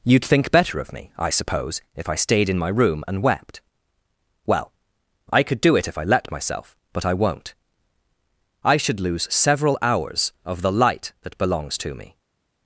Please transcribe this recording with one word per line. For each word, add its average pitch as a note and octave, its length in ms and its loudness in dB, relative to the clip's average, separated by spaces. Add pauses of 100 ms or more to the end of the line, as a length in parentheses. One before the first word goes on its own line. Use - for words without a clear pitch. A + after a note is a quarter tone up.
You'd B2+ 220 6
think C#3 260 2
better E3 280 2
of - 120 -8
me, - 260 -14
I E2 140 -2
suppose, D2 520 -4 (140)
if - 120 -8
I D#2+ 80 -2
stayed G#2 340 2
in F#2+ 100 0
my E2+ 100 0
room F#2+ 400 2
and F#2+ 160 -4
wept. - 400 -2 (840)
Well, F#2+ 260 -2 (600)
I B2+ 100 4
could C3+ 200 -2
do E3 140 4
it F2+ 120 2
if - 100 -10
I D#2 60 -6
let G#2 280 0
myself, - 440 -10 (180)
but F2 120 -4
I F2+ 80 0
won't. F#2 420 -2 (1080)
I C#3 140 4
should A#2+ 220 -2
lose F2 320 -2
several C#3+ 500 2
hours A2 500 -2 (140)
of F2 160 -6
the F#2+ 100 2
light A2 420 0 (100)
that - 140 -14
belongs D#2+ 420 -2
to C#2+ 160 -8
me. G#1 180 -18 (520)